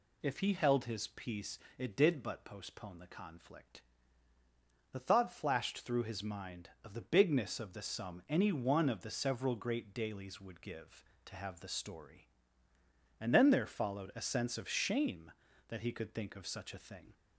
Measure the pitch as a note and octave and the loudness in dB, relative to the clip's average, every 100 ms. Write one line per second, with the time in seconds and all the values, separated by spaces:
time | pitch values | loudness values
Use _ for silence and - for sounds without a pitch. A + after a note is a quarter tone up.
0 | _ _ C#3+ - G3 F#3 D3+ C#3 B2 A2 | _ _ -4 0 0 4 6 6 4 -6
1 | - - - G#2 G2+ - - - B2+ G2+ | -6 -8 -6 -4 -6 -12 -16 -8 -6 4
2 | D#3 D#3 A2+ - - G2+ - - G#2 F2 | 4 4 -6 -6 -10 -12 -12 -10 -12 -10
3 | F2+ - F2 E2+ - D#2 - - _ _ | -14 -12 -12 -14 -18 -20 -20 -20 _ _
4 | _ _ _ _ _ _ _ _ _ B2 | _ _ _ _ _ _ _ _ _ -12
5 | - A3 G#3+ - D3 B2+ - - - A#2+ | 6 6 6 -2 2 2 0 -6 0 0
6 | A2+ G#2 G#2 G#2 F#2 F2 F2 - - G#2 | 0 -4 -4 -4 -6 -10 -14 -18 -10 -8
7 | - A3+ F#3+ C#3 G2+ - G#2 G#2 - - | 4 6 6 4 2 -6 -6 -6 -6 -6
8 | F#2+ F2 - D#3 G#3 D3+ A#2+ D3+ C#3+ G2+ | -6 -8 -2 2 4 2 2 4 4 0
9 | G#2+ - C3+ B2 C3 A2+ A#2 A#2 G#2+ A#2 | -4 -4 -2 0 0 0 0 -2 -4 -4
10 | A2 G2+ G2 - G2 F2 G#2 E2 D#2+ - | -4 -4 -8 -10 -12 -12 -10 -10 -12 -20
11 | - _ - F2+ F#2+ E2 G2 - - E2 | -20 _ -16 -8 -8 -8 -8 -8 -6 -12
12 | C#2+ D2+ _ _ _ _ _ _ _ _ | -14 -20 _ _ _ _ _ _ _ _
13 | _ _ A2+ D3+ C#4 E3 A2 - G#2 G2+ | _ _ 6 8 8 6 2 -2 -2 -2
14 | F#2+ A2+ - B2 A#2+ - F#2+ - - A#3 | -8 -8 -2 0 0 -4 -4 -2 0 0
15 | D4 F2 E2 - _ - _ A2+ A#2+ A#2 | 0 -4 -14 -20 _ -20 _ -4 -4 -2
16 | A2 - G2+ G2+ - G#2+ - F#2+ - F#2+ | -6 -4 -6 -8 -10 -10 -10 -14 -14 -16
17 | E2+ - _ | -16 -20 _